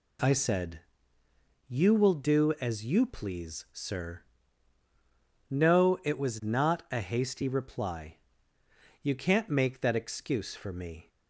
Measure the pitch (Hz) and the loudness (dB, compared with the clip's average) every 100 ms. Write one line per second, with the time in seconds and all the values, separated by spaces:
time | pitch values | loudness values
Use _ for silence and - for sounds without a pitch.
0 | _ - 131 135 - 98 87 82 _ _ | _ -2 2 2 0 -2 -2 -8 _ _
1 | _ _ _ _ _ _ _ 123 190 220 | _ _ _ _ _ _ _ 2 4 6
2 | 202 160 139 151 151 - 123 107 110 190 | 4 2 2 4 2 0 -4 -4 0 0
3 | 254 - 101 90 82 - - - - 95 | 0 -2 -6 -6 -8 -12 -16 -14 -8 -6
4 | 85 85 _ _ _ _ _ _ _ _ | -6 -12 _ _ _ _ _ _ _ _
5 | _ _ _ _ _ 139 160 180 185 180 | _ _ _ _ _ 2 6 6 4 2
6 | 147 147 135 110 107 120 151 170 _ 123 | -2 -2 -4 -4 -2 2 2 0 _ -6
7 | 92 117 127 - 135 131 131 - 98 82 | -2 -2 -2 -4 -2 -2 -4 -6 -4 -6
8 | 78 - _ _ _ _ _ _ _ _ | -12 -18 _ _ _ _ _ _ _ _
9 | 143 127 - 202 220 139 131 127 123 113 | -4 -2 2 2 2 0 0 0 0 0
10 | - - - 127 90 - 104 90 87 80 | -4 -12 -4 -4 -4 -10 -10 -8 -8 -12
11 | - _ | -18 _